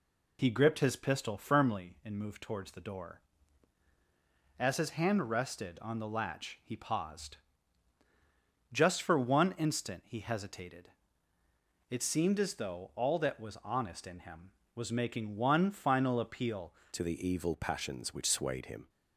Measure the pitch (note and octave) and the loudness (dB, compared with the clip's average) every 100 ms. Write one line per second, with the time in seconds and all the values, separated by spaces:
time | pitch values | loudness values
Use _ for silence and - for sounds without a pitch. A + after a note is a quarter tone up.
0 | _ _ _ - C3 G#2+ D3 D#3 C3+ - | _ _ _ 0 2 6 6 6 2 2
1 | - C3+ - G2+ - C#3+ C3+ G2+ F2+ - | 0 0 -2 -6 4 6 6 2 -8 -14
2 | A2 G2+ G#2+ - - G#2 F#2 - F2 F#2+ | -8 -4 -6 -8 -8 -6 -6 -12 -10 -8
3 | E2+ E2 _ _ _ _ _ _ _ _ | -10 -14 _ _ _ _ _ _ _ _
4 | _ _ _ _ _ - B2+ C3+ D#3 - | _ _ _ _ _ 0 0 0 -4 0
5 | F3 G#3 A#2+ A2+ B2+ - F#2 E2+ A2 A2+ | 2 2 2 -2 -2 -6 -10 -8 -6 -4
6 | A2 A2 G2+ D#2+ - - _ A2+ - G#2+ | -4 -4 -4 -6 -12 -14 _ -12 -4 -4
7 | D#2+ D#2 - - _ _ _ _ _ _ | -4 -12 -16 -18 _ _ _ _ _ _
8 | _ _ _ _ _ _ _ A#2+ E3 F3+ | _ _ _ _ _ _ _ 4 4 4
9 | - D#3 A#2+ C#3 F3+ F#3 D#3 C#3+ - F2 | 2 4 6 6 4 2 0 0 -6 -10
10 | _ A2+ G#2 A2 G2 - F2+ E2 F2+ _ | _ -8 -4 -4 -4 -10 -12 -14 -20 _
11 | _ _ _ _ _ _ _ _ _ B2 | _ _ _ _ _ _ _ _ _ -4
12 | - D3+ F3 G3+ G3+ - G2+ F2 F#2+ - | 0 2 4 4 0 -2 -6 -6 -10 0
13 | C3 E3 D3+ - A2 - G#2 B2 G#2 E2+ | 2 2 0 -2 -12 -10 -2 -2 -2 -8
14 | F#2 F2 F2+ E2 F#2 _ _ - A2 A#2 | -12 -14 -12 -14 -16 _ _ -8 -2 0
15 | A#2+ A#2 G#2+ G2+ B2 D#3 F#3+ F#3+ C#3 C3 | 0 -2 -6 0 4 6 4 2 2 4
16 | C3 A#2+ A2 - A#2+ G#2 E2 _ _ - | 4 2 -2 -2 -2 -2 -10 _ _ -4
17 | E2+ E2 F#2 F2+ E2+ D#2 - D2+ - B1+ | -2 0 0 0 0 -2 -2 -2 -4 -6
18 | - C#2+ - - C2+ C2 - G#1+ - _ | -8 -4 -2 0 0 -4 -6 -12 -14 _
19 | _ | _